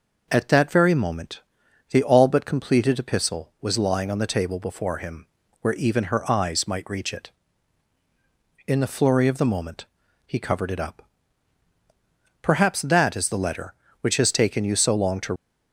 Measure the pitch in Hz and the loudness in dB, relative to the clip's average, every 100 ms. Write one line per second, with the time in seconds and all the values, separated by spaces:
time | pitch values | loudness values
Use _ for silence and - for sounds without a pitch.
0 | _ _ _ 123 - 143 143 175 175 160 | _ _ _ -2 4 2 4 2 2 2
1 | 92 82 85 - _ _ _ _ _ 135 | -2 -6 -10 -16 _ _ _ _ _ 0
2 | 135 127 131 143 - 143 - 127 120 127 | 6 6 6 4 0 -6 2 2 4 -2
3 | - 98 - 82 80 _ 110 98 98 95 | -2 -2 -2 -6 -10 _ -4 0 0 0
4 | 95 101 110 113 90 92 95 - 98 85 | -2 -4 -2 -2 -2 -4 -8 -6 -6 -6
5 | 87 80 - _ _ _ 113 - 123 117 | -10 -12 -18 _ _ _ -4 0 0 0
6 | 95 113 - 113 87 82 - 95 - 98 | 0 -2 0 0 0 -2 -4 -6 -6 -8
7 | - - - _ _ _ _ _ _ _ | -6 -10 -14 _ _ _ _ _ _ _
8 | _ _ _ _ _ _ - 135 139 - | _ _ _ _ _ _ -2 -2 -2 2
9 | 135 127 131 131 135 95 82 80 - _ | 2 4 2 2 0 0 -6 -12 -20 _
10 | _ _ _ - - 92 92 92 82 - | _ _ _ -8 -4 -4 -2 -4 -6 -10
11 | _ _ _ _ _ _ _ _ _ _ | _ _ _ _ _ _ _ _ _ _
12 | _ _ _ _ - 156 196 - 139 170 | _ _ _ _ 0 2 2 0 2 2
13 | 131 98 - 104 90 80 87 _ _ _ | 2 0 -4 -2 -2 -4 -12 _ _ _
14 | 117 - 117 - 107 - 104 101 - 107 | -2 2 2 2 0 0 -2 0 0 2
15 | 95 95 - 92 _ _ _ | 0 -2 -6 -8 _ _ _